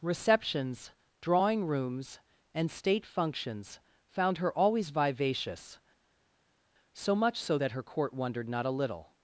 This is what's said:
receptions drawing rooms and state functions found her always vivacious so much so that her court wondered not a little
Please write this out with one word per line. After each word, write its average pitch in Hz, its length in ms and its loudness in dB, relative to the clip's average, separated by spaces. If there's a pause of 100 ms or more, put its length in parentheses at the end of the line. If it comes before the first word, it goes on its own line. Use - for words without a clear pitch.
receptions 165 880 0 (320)
drawing 190 460 2
rooms 131 500 -4 (380)
and 160 160 0
state 196 340 0
functions - 760 -4 (280)
found 185 320 0
her 175 120 0
always 208 380 2
vivacious 135 880 0 (1160)
so - 220 0
much 226 240 2
so 156 180 0
that 139 180 0
her 127 100 -6
court 143 320 -2
wondered 123 340 -4
not 120 160 -2
a 131 100 0
little 113 360 -2 (140)